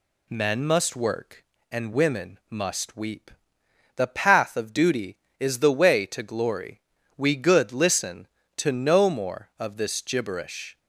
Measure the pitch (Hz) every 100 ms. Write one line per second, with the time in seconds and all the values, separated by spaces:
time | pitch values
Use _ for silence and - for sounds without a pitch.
0 | _ _ _ 117 107 110 151 165 - 127
1 | 113 - - - _ _ _ 120 113 117
2 | 160 113 90 98 _ 107 95 - - 107
3 | 110 107 _ _ _ _ _ _ _ -
4 | 127 - 196 185 127 127 110 113 175 131
5 | 95 - _ _ 135 123 147 135 180 120
6 | 95 - 107 113 117 98 - - _ _
7 | _ - 143 139 143 180 107 123 175 -
8 | 95 90 95 _ _ - 156 123 135 180
9 | 202 135 95 90 - _ 110 104 104 -
10 | - 127 104 87 78 - - _